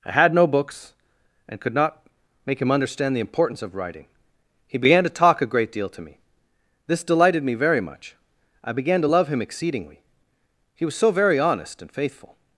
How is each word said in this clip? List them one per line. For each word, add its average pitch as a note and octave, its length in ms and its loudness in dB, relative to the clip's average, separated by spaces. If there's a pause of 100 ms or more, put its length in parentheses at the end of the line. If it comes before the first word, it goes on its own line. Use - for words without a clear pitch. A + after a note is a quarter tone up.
I - 80 -10
had D#3+ 220 4
no F3 140 4
books C#3+ 460 -4 (540)
and G#2+ 140 -16
could A#2 120 -6
not D3 340 -2 (380)
make C3+ 160 -6
him B2+ 100 0
understand C3+ 440 -2
the A#2+ 40 -2
importance C#3 420 -4
of F#2+ 140 -14
writing. E2+ 320 -12 (600)
He - 100 -8
began C#3+ 260 4
to E3+ 60 -2
talk E3+ 320 4
a C#3+ 40 2
great A2+ 260 -2
deal G2+ 180 -6
to - 120 -16
me. D#2 180 -18 (680)
This E3 160 -2
delighted E3+ 400 4
me B2+ 100 -2
very C3+ 280 0
much. D2+ 340 -14 (480)
I A#2 80 -8
began C#3 300 0
to D3+ 60 0
love D#3 240 2
him C#3 120 -2
exceedingly. G#2 600 -8 (720)
He E3 100 -4
was D3+ 100 -6
so A3 160 2
very F#3 280 2
honest C#3 420 -2
and F2 100 -18
faithful. - 460 -8 (200)